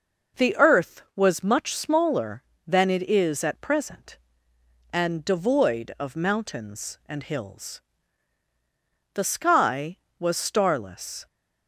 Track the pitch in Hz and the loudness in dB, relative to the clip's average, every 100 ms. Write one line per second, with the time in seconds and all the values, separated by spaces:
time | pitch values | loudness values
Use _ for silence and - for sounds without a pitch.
0 | _ _ _ - 254 - 311 233 165 - | _ _ _ 0 0 6 6 6 2 -14
1 | _ - 190 165 190 254 - - - 311 | _ 2 2 2 0 0 0 -8 0 2
2 | 339 185 110 107 _ _ - 185 190 185 | 2 0 -4 -10 _ _ 0 2 2 0
3 | 185 208 170 143 156 - - 302 - - | 2 2 2 0 -4 -6 -2 -2 -2 -16
4 | - - _ _ _ _ _ _ _ 175 | -20 -20 _ _ _ _ _ _ _ -2
5 | 170 165 151 185 196 285 185 117 113 - | -2 -4 -2 -2 0 2 2 0 -8 -8
6 | 139 160 180 208 214 131 107 104 - - | -8 -2 -2 -2 -4 -10 -10 -12 -14 -16
7 | _ 147 - 147 98 95 - - _ _ | _ -14 -8 -8 -8 -14 -16 -18 _ _
8 | _ _ _ _ _ _ _ _ _ _ | _ _ _ _ _ _ _ _ _ _
9 | _ - 190 - 339 320 143 135 151 185 | _ -6 -4 -2 2 4 4 -2 -8 -12
10 | _ _ 175 170 - 220 190 143 95 90 | _ _ -4 -2 -2 0 2 0 -4 -14
11 | - - - _ _ _ | -14 -16 -18 _ _ _